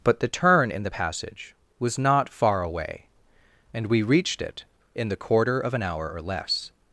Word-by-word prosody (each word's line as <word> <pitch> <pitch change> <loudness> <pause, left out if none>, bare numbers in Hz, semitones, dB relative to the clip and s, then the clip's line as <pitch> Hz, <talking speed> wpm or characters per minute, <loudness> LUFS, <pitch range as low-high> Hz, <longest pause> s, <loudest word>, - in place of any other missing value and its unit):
But 120 - +3
the - - 0
turn 175 -6 +5
in 100 - -6
the 100 - -5
passage - - -6 0.2
was 120 0 -2
not 135 0 +4
far 100 -3 +1
away, 85 0 -7 0.7
and 115 -1 -5
we 115 0 +3
reached 150 - +2
it - - -8 0.3
in 115 -2 -3
the 95 - -3
quarter 115 +6 +2
of 130 0 -3
an 120 - -1
hour 80 -3 -5
or - - -9
less. - - -3
115 Hz, 190 wpm, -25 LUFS, 100-130 Hz, 0.7 s, turn